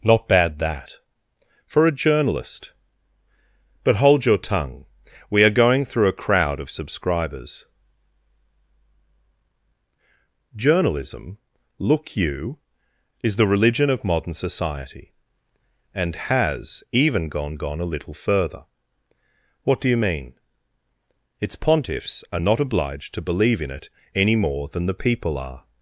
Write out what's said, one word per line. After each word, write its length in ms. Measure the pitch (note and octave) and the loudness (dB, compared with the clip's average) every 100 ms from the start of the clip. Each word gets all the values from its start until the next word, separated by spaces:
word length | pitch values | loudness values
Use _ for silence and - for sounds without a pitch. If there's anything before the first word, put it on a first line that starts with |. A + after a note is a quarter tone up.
"Not 240 | G#2+ A2+ - | 6 4 6
bad 320 | F#2+ E2+ D2+ | 4 4 -2
that, 360 | D#2+ C#2+ - - _ _ _ _ _ _ _ | -6 -6 -12 -20 _ _ _ _ _ _ _
for 180 | D#3 | 2
a 60 | E3 | 2
journalist! 800 | C#3+ D3+ D3+ C#3 C#2+ - - - _ _ _ _ _ _ _ _ _ _ _ | 2 2 2 2 -2 -6 -12 -14 _ _ _ _ _ _ _ _ _ _ _
But 140 | - G2+ | 0 4
hold 280 | C#3+ D3 | 6 6
your 140 | B2 G2+ | 4 0
tongue, 460 | - F#2+ C#2 A#1 - _ _ - _ | 0 -2 -4 -10 -20 _ _ -20 _
we 140 | G#2 | 4
are 120 | G#2+ | 6
going 300 | G#2+ A#2+ C3 | 6 4 4
through 220 | C#3 A#2+ G2+ | 0 2 2
a 160 | - | 2
crowd 360 | - F#2+ D2+ C#2+ | 2 2 2 -2
of 120 | C#2 | -8
subscribers. 960 | - D2 - F2+ E2+ D#2+ C#2 A#1+ - - _ _ _ _ _ _ _ _ _ _ _ _ _ _ _ _ _ _ _ _ _ _ _ _ _ _ _ _ | -8 -8 -4 -2 -2 -2 -6 -10 -12 -14 _ _ _ _ _ _ _ _ _ _ _ _ _ _ _ _ _ _ _ _ _ _ _ _ _ _ _ _
Journalism, 800 | A2+ B2+ E3+ D3 D2 C2 A#1 B1 G2+ _ _ _ _ | 0 2 4 2 -2 -6 -12 -14 -18 _ _ _ _
look 400 | G#2 D3+ - - | 0 0 0 -2
you, 400 | D#2+ C2+ F2+ D3+ _ _ _ _ _ _ | -2 -2 -10 -12 _ _ _ _ _ _
is 120 | A#2 | -4
the 120 | G2+ G#2 | 2 2
religion 420 | G2+ A2+ A#2 C#3+ | 4 2 2 -2
of 140 | B2+ | -2
modern 300 | F#2+ E2 F2 | -2 -2 -2
society, 800 | D#2 F#2 - E2 C#2+ C2+ C2+ - _ _ _ _ _ _ _ _ | -6 -4 -4 -4 -6 -12 -16 -20 _ _ _ _ _ _ _ _
and 220 | G2+ F2 | -6 -6
has 680 | E2 - C3 F2+ C2 - - _ | -6 -2 0 0 -2 -8 -10 _
even 380 | B2 D3+ A2 D#2+ | 0 2 0 -2
gone 260 | D2 D2 | -6 -6
gone 240 | D2+ D2 D2+ | -6 -6 -4
a 120 | F2 | -6
little 240 | D#2+ - | -6 -8
further." 500 | D2+ - G2+ D#2+ - _ _ _ _ _ _ _ _ _ _ | -8 -2 0 0 -6 _ _ _ _ _ _ _ _ _ _
"What 180 | - C3+ | -2 0
do 80 | C3 | 2
you 80 | A#2+ | 2
mean?" 360 | G#2 D#2 B1+ _ _ _ _ _ _ _ _ _ _ _ | 0 -2 -8 _ _ _ _ _ _ _ _ _ _ _
"Its 160 | G#2 | -8
pontiffs 680 | - - D#3+ C3 C#2 - - - | -2 2 2 0 -6 -4 -8 -6
are 80 | F2 | -2
not 220 | F2 A2+ | 2 2
obliged 540 | C#3 G#2 C#2 C#2+ - | 2 -2 -2 -6 -10
to 140 | - D#2+ | -8 -4
believe 340 | F2 A#2 G#2 | 2 2 2
in 80 | C#2+ | -4
it 200 | C2+ - _ _ | -10 -16 _ _
any 220 | G2 G2+ | 0 2
more 320 | A2+ E2 C#2+ C#2+ | 2 0 -2 -6
than 180 | F2 | -4
the 180 | F2+ F#2 | -2 0
people 360 | B2 A#2+ E2+ C#2+ | -2 0 -2 -4
are." 280 | C2 C2 _ _ | -8 -14 _ _